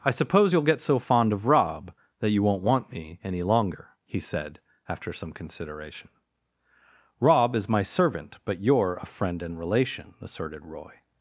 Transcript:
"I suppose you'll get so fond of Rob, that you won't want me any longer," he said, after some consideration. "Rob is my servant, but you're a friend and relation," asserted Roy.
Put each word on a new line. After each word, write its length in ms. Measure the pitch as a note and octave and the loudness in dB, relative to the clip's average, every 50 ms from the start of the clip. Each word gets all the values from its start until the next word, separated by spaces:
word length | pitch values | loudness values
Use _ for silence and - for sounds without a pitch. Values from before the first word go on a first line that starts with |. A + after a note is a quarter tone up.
| - | 2
"I 80 | C#3 | 0
suppose 440 | B2+ - D3 - - G3+ G#3 F#3+ | 0 0 0 4 4 4 6 6
you'll 100 | E3+ E3 | 4 4
get 180 | D3 D3+ D#3 - | 4 2 0 2
so 180 | - - C#3+ B2 | 2 2 2 2
fond 340 | - - B2+ A#2+ A#2 A2 | 4 4 4 4 4 4
of 120 | G#2 G2 G#2 | 2 0 2
Rob, 480 | B2 D3+ C#3+ G2 D#2+ D#2 D#2 D#2+ F2 - _ _ _ _ _ | 4 4 4 4 2 -4 -8 -12 -16 -20 _ _ _ _ _
that 120 | A#2 G#2+ | 0 2
you 120 | G#2 G2+ | 2 4
won't 200 | G2+ G#2 G2+ F#2 | 2 2 2 2
want 280 | F#2 G#2+ C3 B2+ G#2+ _ | 2 2 2 2 0 _
me 280 | - F2+ D#2 D#2 E2+ - | -12 -12 -10 -12 -16 -10
any 200 | - G2 F#2 F2+ | -8 -6 -4 -4
longer," 460 | F2 F#2 A2 A#2 G#2+ F#2 - - - - _ _ _ | 0 2 2 2 2 0 -4 -6 -14 -20 _ _ _
he 160 | _ - F#2 | _ -6 -6
said, 400 | - - - E2+ D2+ D2+ D2+ - _ _ _ _ _ - | -6 -4 -6 -6 -6 -8 -14 -18 _ _ _ _ _ -10
after 240 | E2+ - - F2 | -10 -8 -8 -10
some 200 | E2+ - E2+ E2 | -10 -8 -10 -10
consideration. 760 | D#2+ - D#2+ D#2 - - E2 D2+ D2+ D2+ D2+ D2+ - - - - _ _ _ _ _ _ _ _ _ _ _ _ _ _ _ _ _ _ _ _ _ _ | -10 -12 -14 -14 -10 -10 -10 -10 -10 -12 -12 -12 -14 -16 -18 -20 _ _ _ _ _ _ _ _ _ _ _ _ _ _ _ _ _ _ _ _ _ _
"Rob 360 | A#2+ D3+ E3 C3+ A#2 A#2+ B2+ | 4 4 6 6 4 2 2
is 140 | A2+ F#2+ F#2+ | -2 0 2
my 140 | A2+ G#2 | 0 0
servant, 560 | G2 - - - F3+ D3+ F#2+ E2 D2 D2+ - - _ | 0 0 0 0 0 0 0 -6 -12 -12 -20 -12 _
but 160 | A2 G2 F2 | -6 -6 -2
you're 380 | G2 A#2+ C#3+ B2 G2+ F2+ F2+ - | 2 2 4 4 2 0 -2 -6
a 60 | - | -10
friend 340 | - - - G#2 F2+ F2 E2+ | -16 -6 -4 -4 -4 -2 -4
and 180 | E2+ E2+ E2+ D#2+ | -6 -8 -8 -8
relation," 560 | E2+ E2+ G#2 B2 C3+ B2+ - - - - - _ | -4 0 0 0 0 0 -4 -12 -16 -20 -18 _
asserted 440 | F#2 F2+ - - E2 D#2 D#2 D2+ D#2 | -16 -14 -10 -10 -10 -10 -10 -12 -14
Roy. 360 | E2 D#2 D2+ D#2 - - _ _ _ _ _ | -12 -14 -14 -14 -16 -20 _ _ _ _ _